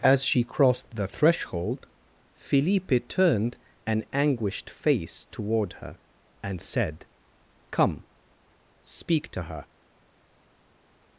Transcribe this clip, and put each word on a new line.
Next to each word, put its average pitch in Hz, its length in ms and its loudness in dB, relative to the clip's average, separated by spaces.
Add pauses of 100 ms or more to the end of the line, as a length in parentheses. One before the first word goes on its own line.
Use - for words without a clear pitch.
As 131 200 6
she 123 200 2
crossed - 520 0
the 101 120 -2
threshold, 120 800 0 (460)
Felipe 143 720 0
turned 120 500 2 (280)
an 110 280 0
anguished 131 560 0
face - 600 -2
toward 107 500 -2
her, 73 180 -12 (460)
and 98 180 -4
said, 82 440 -2 (680)
"Come, 98 340 0 (800)
speak - 480 -2
to 90 120 -4
her." 78 240 -10 (1500)